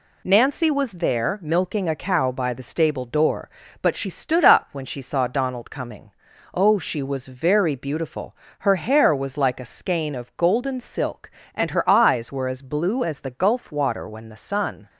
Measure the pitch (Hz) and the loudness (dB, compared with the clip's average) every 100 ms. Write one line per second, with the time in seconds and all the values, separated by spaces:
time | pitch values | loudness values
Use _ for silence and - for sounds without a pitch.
0 | _ _ 180 196 269 - 320 285 269 175 | _ _ 2 4 4 2 0 2 -2 0
1 | 165 120 120 208 156 170 185 208 180 156 | 0 2 0 -2 0 0 0 -2 -2 -4
2 | 190 175 131 131 127 120 123 - 160 139 | -2 0 0 0 -4 -4 -6 0 0 0
3 | 120 151 156 110 - - - - 175 - | -4 0 0 0 -10 -20 -20 -2 -2 0
4 | 196 - - 330 294 180 - 139 131 139 | -4 -4 0 4 6 4 2 -10 -8 -8
5 | - 139 127 135 131 127 - 139 120 104 | -2 0 0 0 -2 -4 -10 -10 -10 -10
6 | 104 _ _ _ - - 202 208 - 151 | -18 _ _ _ -8 2 2 2 0 -4
7 | 135 139 - 127 165 208 175 135 139 156 | -2 -4 -6 -2 2 2 2 -2 -4 -4
8 | 160 - 87 _ - _ 202 185 156 294 | -4 -6 -10 _ -20 _ 0 0 2 4
9 | 226 143 135 147 135 127 123 - - 170 | 4 2 -2 0 0 0 -4 -2 0 -2
10 | 151 135 120 - 170 220 269 262 - - | -2 -4 -8 0 2 2 -2 -4 -4 -2
11 | 131 - - - - - 170 165 - 208 | -2 -4 -20 -20 -14 -6 -2 0 4 4
12 | 202 127 117 135 127 131 131 147 175 247 | 4 2 -2 -4 -4 -4 -4 -2 0 0
13 | 175 151 135 123 190 247 - 147 139 104 | -2 -4 -8 0 0 0 -4 -2 0 -2
14 | 90 110 113 110 - 202 170 87 101 | -6 -10 -10 -8 -4 -2 -4 -8 -18